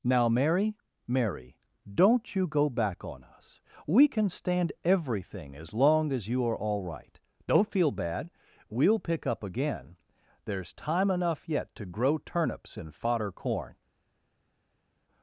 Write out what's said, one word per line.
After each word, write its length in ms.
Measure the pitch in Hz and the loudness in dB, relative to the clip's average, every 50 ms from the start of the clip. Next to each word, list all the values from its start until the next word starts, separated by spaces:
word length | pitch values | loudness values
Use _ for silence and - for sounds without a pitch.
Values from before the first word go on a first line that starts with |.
| - | 2
"Now, 260 | 123 127 123 120 117 | 2 4 4 4 4
Mary, 460 | 117 120 139 156 170 185 208 220 208 _ _ _ _ _ _ - | 4 4 4 2 2 2 0 0 -2 _ _ _ _ _ _ -2
Mary! 500 | 123 131 120 104 78 67 64 64 - _ _ _ _ _ _ 104 98 | 0 2 2 0 -2 -4 -10 -14 -20 _ _ _ _ _ _ -6 2
Don't 400 | 127 180 214 240 240 - - - | 4 6 6 6 2 0 -2 -2
you 140 | 190 185 | -2 -2
go 220 | 156 - 147 147 147 | 0 2 2 2 2
back 340 | 123 120 110 101 87 _ - | 2 0 0 0 -2 _ -8
on 220 | 87 71 65 65 | -10 -10 -10 -16
us. 340 | - - - - - - _ _ _ - - - | -20 -20 -20 -20 -20 -20 _ _ _ -20 -14 -4
We 220 | - 165 233 294 | 2 6 6 6
can 220 | 285 - 220 214 185 | 6 4 0 0 0
stand 420 | - - _ 185 180 180 175 165 - _ _ | -2 -4 _ -2 0 0 0 -2 -2 _ _
everything 720 | 175 190 185 156 135 117 98 90 _ - 95 78 69 69 | 2 2 2 2 -2 -2 -2 -4 _ -10 -10 -10 -10 -12
as 160 | 71 80 82 101 | -12 -12 -6 0
long 400 | 110 131 147 156 156 156 151 135 | 2 4 4 4 4 2 0 -2
as 160 | 123 95 98 | -2 -2 -2
you 160 | 123 127 123 | -2 0 0
are 100 | 117 113 | 0 -2
all 260 | - 104 107 104 104 92 | -2 -2 -2 -2 -2 -4
right. 360 | 87 78 64 - _ _ - _ _ _ _ _ | -6 -8 -8 -12 _ _ -20 _ _ _ _ _
Don't 240 | - 127 170 214 - | 2 2 2 2 2
feel 200 | - 196 175 147 | 0 0 0 0
bad! 400 | 104 90 87 85 82 98 151 175 _ _ _ _ _ _ - _ | 0 -2 -4 -2 -2 -4 -6 -8 _ _ _ _ _ _ -18 _
We'll 300 | 104 117 143 190 226 214 | -2 0 2 2 2 0
pick 260 | - 165 165 156 - | 0 -4 -4 -2 -2
up 180 | 139 117 - | -4 -4 -4
again. 540 | - 95 90 117 143 156 107 71 65 71 90 _ _ _ _ _ _ _ _ _ _ | -6 -6 -4 -2 -2 -2 -4 -6 -10 -14 -20 _ _ _ _ _ _ _ _ _ _
There's 300 | - 101 95 95 - - | -6 -4 -4 -6 -8 -14
time 360 | - - 147 165 180 196 196 | -10 -6 -2 0 0 0 0
enough 380 | 185 180 180 170 160 - _ | 0 0 0 -2 -2 -4 _
yet 260 | - 156 123 80 _ _ | -4 -4 -4 -4 _ _
to 80 | - 104 | -10 -10
grow 320 | 90 85 104 120 135 156 | -8 -4 0 0 0 0
turnips 600 | 151 _ - - 175 165 127 - - - - - | 0 _ -6 -2 -2 -2 -2 -2 -6 -12 -14 -12
and 160 | 110 87 80 - | -10 -10 -10 -12
fodder 380 | _ - 117 120 113 107 101 | _ -2 -2 0 0 -2 -4
corn." 440 | 92 - - 123 110 90 69 62 - _ _ _ _ _ _ _ _ _ _ _ _ _ _ _ _ _ _ _ _ _ _ _ _ _ _ _ _ _ | -6 -6 -4 -2 -2 -2 -4 -8 -16 _ _ _ _ _ _ _ _ _ _ _ _ _ _ _ _ _ _ _ _ _ _ _ _ _ _ _ _ _